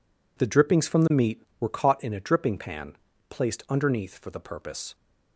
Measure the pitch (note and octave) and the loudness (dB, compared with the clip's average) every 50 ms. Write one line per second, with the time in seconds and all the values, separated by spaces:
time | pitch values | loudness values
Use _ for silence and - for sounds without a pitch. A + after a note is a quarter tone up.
0 | _ _ _ _ _ _ _ _ C3 G#2+ - C#3 D3 D3 F#3 D#3+ - - - D#3+ | _ _ _ _ _ _ _ _ -2 4 6 4 6 6 4 2 2 2 2 2
1 | D#3+ D#3+ D3+ C3+ A#2+ A2 A2+ - _ _ _ _ A#2 A2 - - - C#3 C3+ - | 4 4 4 2 2 2 -2 -6 _ _ _ _ -6 -6 -4 0 2 2 2 2
2 | - A#2 G#2 G2 G2 - B2 - - A#2+ G2+ - - F#2+ D#2+ D2+ D2 D2 - _ | -2 -8 -8 -8 0 0 0 0 0 -2 -4 -4 -8 -10 -10 -10 -12 -14 -16 _
3 | _ _ _ _ _ _ - - C3+ A2+ G#2+ - - - C3+ C#3 D3 C#3+ B2+ A2 | _ _ _ _ _ _ -6 -4 -4 -4 -4 -8 -8 -4 -2 0 0 0 0 -2
4 | F#2+ F#2 - - - F#2+ E2+ E2 _ - F2 D#2 _ D2+ - - - - - _ | -4 -10 -14 -16 -16 -14 -14 -14 _ -12 -14 -12 _ -12 -12 -12 -14 -14 -18 _
5 | _ _ _ _ _ _ _ | _ _ _ _ _ _ _